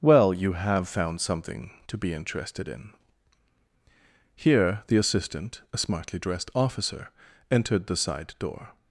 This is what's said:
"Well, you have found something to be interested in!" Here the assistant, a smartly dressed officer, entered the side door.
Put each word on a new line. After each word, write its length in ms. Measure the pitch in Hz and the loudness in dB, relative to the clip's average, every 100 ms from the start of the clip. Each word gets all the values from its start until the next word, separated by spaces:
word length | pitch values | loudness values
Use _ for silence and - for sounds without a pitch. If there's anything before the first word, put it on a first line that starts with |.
"Well, 320 | 151 147 98 | 10 8 8
you 200 | 92 95 | 4 0
have 340 | 87 101 98 90 | 0 0 0 0
found 340 | - 82 85 | -2 -2 -2
something 500 | - 85 - - - - - | -4 -4 -4 -12 -12 -18 -12
to 100 | 107 | -6
be 160 | 92 | -4
interested 540 | 80 80 - - - 87 | -4 -6 -8 -8 -10 -10
in!" 260 | 57 107 _ _ _ _ _ _ _ _ _ _ _ _ _ _ | -12 -16 _ _ _ _ _ _ _ _ _ _ _ _ _ _
Here 460 | _ 160 135 90 101 - | _ 4 4 4 0 2
the 100 | 107 | 2
assistant, 640 | - 101 - 76 104 - _ | 4 0 -4 -10 -10 -14 _
a 60 | - | -6
smartly 400 | - 85 82 90 | -4 -4 -6 -6
dressed 320 | 92 90 - | -4 -6 -4
officer, 540 | 123 131 - - - - _ - _ _ | -2 -2 -2 -8 -8 -16 _ -20 _ _
entered 340 | 123 113 101 | 0 2 0
the 100 | 90 | 0
side 380 | 87 - 71 82 - | -4 -2 -6 -10 -8
door. 320 | 90 - - _ _ | -8 -8 -18 _ _